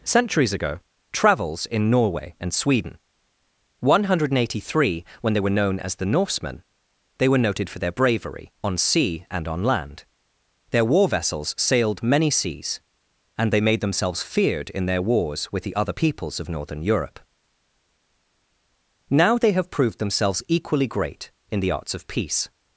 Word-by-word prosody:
Centuries 205 - +3
ago, 75 -5 -4 0.3
TRAVELS - - +3
IN 110 -1 0
NORWAY 105 -8 +1
AND 90 -1 -6
SWEDEN. 135 -6 +1 0.8
One 150 +11 +5
hundred 165 -8 +1
eighty 115 -5 -1
three 90 - +1 0.2
when 110 -2 +1
they 105 - +2
were 100 0 0
known 100 -2 +1
as 95 0 -4
the 95 - -5
Norsemen, 180 - -1 0.6
they 130 - +3
were 130 -2 +4
noted 100 -2 -1
for - - -11
their 90 - -2
bravery 120 +1 -1
on 100 -3 -2
sea 85 0 +2
and 85 -3 -5
on 80 +3 -4
land; 85 - -2 0.7
their 115 -1 +3
war 180 - +5
vessels 75 - -1
sailed 115 -6 +2
many 145 +6 +3
seas, 80 - -1 0.6
and 110 -1 +1
they 105 - +3
made 110 +1 +3
themselves 95 -3 -1
feared - - -1
in 95 -1 -3
their 90 0 0
wars 85 -9 -1
with - - -4
the - - -7
other 105 - 0
peoples 145 - -2
of - - -9
northern 75 -1 -7
Europe. 105 -1 -1 1.9
Now 170 - +5
they 225 -3 +4
have 185 -1 -1
proved 125 -6 0
themselves 100 -2 0
equally 155 -5 +1
great - - -5 0.2
in 105 - -2
the 95 -1 0
arts 70 - -4
of - - -12
peace. - - -2
105 Hz, 165 wpm, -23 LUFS, 90-135 Hz, 1.9 s, One